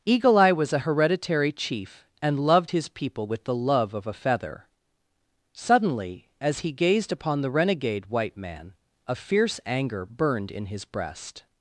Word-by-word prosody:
Eagle 235 -1 +6
Eye 190 -1 +9
was 155 -4 0
a 145 - +3
hereditary 155 0 +1
chief, 105 -10 -7 0.2
and 145 -2 0
loved 170 +4 +4
his 170 -4 -1
people 120 -6 -7
with 115 +1 -6
the 125 - -2
love 120 -4 +1
of 105 - -7
a 110 - -6
feather. - - -3 0.9
Suddenly 130 - +1
as 145 0 -1
he 170 - -4
gazed 185 +9 +2
upon 155 -5 -2
the 135 - -2
renegade 135 - 0
white 110 0 -3
man 90 -1 -13 0.3
a 125 - -2
fierce 210 - 0
anger 125 -6 -3
burned 115 -2 -2
in 105 0 -9
his 100 0 -9
breast. - - -9
140 Hz, 165 wpm, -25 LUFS, 110-170 Hz, 0.9 s, Eye